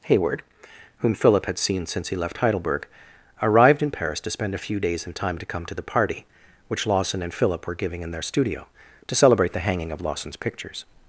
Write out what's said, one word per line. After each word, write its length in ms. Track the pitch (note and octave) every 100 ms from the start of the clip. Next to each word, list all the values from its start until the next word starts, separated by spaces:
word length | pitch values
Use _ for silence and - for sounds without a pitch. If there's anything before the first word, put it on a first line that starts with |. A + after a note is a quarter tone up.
Hayward, 400 | - A#2 D#2+ C2+ - _ - - - _
whom 140 | A#2+
Philip 320 | G#2 B2+ G2+
had 120 | - F2+
seen 280 | - F#2+
since 240 | E2+ G2 E2+
he 60 |
left 220 | F#2+ E2+ -
Heidelberg, 500 | A#2+ G2+ E2+ C#2+ - - - - _ -
arrived 400 | A2 A2 B2+ D3
in 100 | D3+
Paris 280 | - D#2+ D#2+
to 80 | G#2+
spend 240 | - G#2
a 60 | F#2+
few 200 | - G#2
days 260 | F#2 E2+
in 80 | -
time 240 | - F#2+ E2+
to 80 |
come 200 | - F2
to 100 | E2+
the 60 | E2+
party 440 | - A#2+ G#2 - _ _ - _ _
which 200 | A2 A2
Lawson 340 | G2 F#2+ F#2+
and 120 | F2
Philip 340 | - A2+ E2+ -
were 80 |
giving 260 | F2 F#2 F2
in 100 | E2+
their 100 | E2
studio 460 | - - B2 D2+ - _ - - -
to 80 |
celebrate 380 | B2 C3+ G#2+ F2
the 60 | F#2
hanging 320 | F2+ F#2 E2
of 100 | D#2+
Lawson's 340 | D#2+ D2 D2+
pictures. 500 | - A2 - - - - _